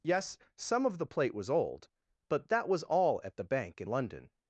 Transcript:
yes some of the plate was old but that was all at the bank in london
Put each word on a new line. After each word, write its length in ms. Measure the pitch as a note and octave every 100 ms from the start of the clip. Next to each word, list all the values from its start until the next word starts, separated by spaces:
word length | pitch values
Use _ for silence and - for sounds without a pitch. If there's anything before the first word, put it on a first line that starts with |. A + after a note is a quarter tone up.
yes 360 | D#3 F3+ F#3+ - _
some 320 | - - A#3 C4
of 100 | F3
the 80 |
plate 300 | D#3 - C3+
was 120 | G#2 G2
old 400 | D#3 F2 B1 - _ _ _ _
but 200 | D3+ D3
that 200 | A3+ F3+
was 140 | F3+
all 400 | D#3 F3 F3 A2
at 140 | F#2+ -
the 80 |
bank 380 | F#2 C3+ G2+ -
in 80 | F#2
london 440 | B2 A#2+ C#2 B1 _